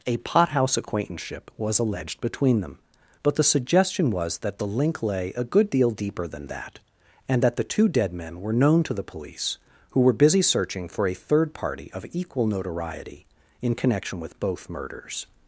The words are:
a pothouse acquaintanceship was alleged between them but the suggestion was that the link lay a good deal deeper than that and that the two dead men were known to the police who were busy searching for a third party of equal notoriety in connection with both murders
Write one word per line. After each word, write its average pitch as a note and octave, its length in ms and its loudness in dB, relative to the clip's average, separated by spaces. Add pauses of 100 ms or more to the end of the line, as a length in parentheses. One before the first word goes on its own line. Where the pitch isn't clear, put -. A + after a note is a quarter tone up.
a A#2+ 100 0
pothouse C#3 600 2
acquaintanceship - 800 -6
was G#2+ 200 -2
alleged F#2+ 440 -4
between A#2+ 400 2
them D2 180 -10 (420)
but C#3+ 140 2
the D3+ 80 2
suggestion E3 640 2
was F2 300 -2
that G2+ 180 -6
the G#2+ 80 -4
link C3 380 0
lay F#2+ 300 -2
a B2 100 -4
good G3+ 280 2
deal B2 220 4
deeper G2+ 340 -4
than D2 220 -10
that - 320 -12 (480)
and B2+ 140 2
that A#2+ 160 2
the A#2 80 0
two G#3+ 240 2
dead G#2+ 240 2
men E2+ 260 -10
were G#2 140 -4
known D3+ 320 4
to - 80 -6
the G2 100 -2
police - 540 -10 (320)
who - 100 2
were B2+ 140 6
busy D3+ 280 6
searching F#2 460 0
for G2+ 220 -2
a F#2 60 -2
third D#3 380 0
party C#2+ 380 -6
of G2 220 -8
equal B2+ 340 -2
notoriety E2+ 800 -6 (340)
in A#2+ 140 0
connection G2+ 460 -2
with D#2+ 180 -10
both F#2+ 300 -4
murders - 580 -10 (200)